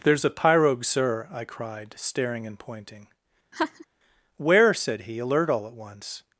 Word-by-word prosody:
"There's 150 -1 +3
a - - +2
pirogue, 155 -6 +3
sir," 120 -3 -1
I 115 -1 -10
cried, 110 -2 -12
staring 120 -3 -5
and 105 -2 -14
pointing. 105 -2 -17 1.3
"Where?" 200 +7 +6
said 110 -8 -4
he, 115 0 -12
alert 140 +7 -1
all 110 -5 -1
at 110 - -17
once. 105 -3 -14
120 Hz, 150 wpm, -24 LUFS, 110-145 Hz, 1.3 s, Where